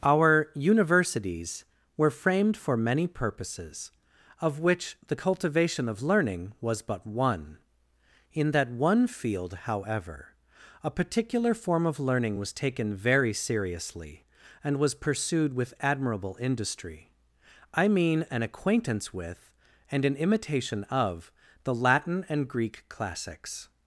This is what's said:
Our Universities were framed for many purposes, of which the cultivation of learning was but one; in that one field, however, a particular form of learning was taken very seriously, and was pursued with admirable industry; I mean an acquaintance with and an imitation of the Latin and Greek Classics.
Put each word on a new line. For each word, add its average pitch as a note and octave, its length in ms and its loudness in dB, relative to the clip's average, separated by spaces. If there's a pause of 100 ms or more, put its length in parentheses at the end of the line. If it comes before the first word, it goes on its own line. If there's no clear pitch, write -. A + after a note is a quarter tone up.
Our D#3 520 6
Universities D3+ 1080 2 (320)
were D3+ 140 4
framed F#3+ 480 2
for - 180 0
many A#2+ 300 2
purposes, F#2+ 880 -8 (480)
of D3+ 200 -2
which F3 380 0 (100)
the D3 80 -2
cultivation E3 760 0
of G#2+ 120 -6
learning A2+ 600 0
was A2+ 200 -2
but G2+ 240 -6
one; G#2 520 -2 (760)
in D3+ 200 0
that C#3 200 2
one F3+ 360 4
field, F#2 580 -4
however, G2 680 -6 (500)
a D#3+ 60 0
particular A#3 600 0
form E3+ 320 0
of D3+ 140 0
learning B2 400 0
was G2+ 140 -6
taken A#2+ 420 -2
very A#2 400 2
seriously, F2 920 -6 (380)
and C#3+ 160 -2
was C#3+ 160 2
pursued D3+ 600 0
with B2 260 -2
admirable A#2+ 600 -2
industry; A#2 720 -4 (640)
I F3+ 140 4
mean E3+ 420 4
an A#2 140 -2
acquaintance D#3+ 680 -2
with F2+ 380 -10 (400)
and C#3 160 0
an C#3 100 2
imitation D3 760 0
of G2 400 -2 (320)
the C3 100 0
Latin C#3+ 560 2
and D3+ 180 0
Greek A2+ 400 -4
Classics. - 800 -10 (180)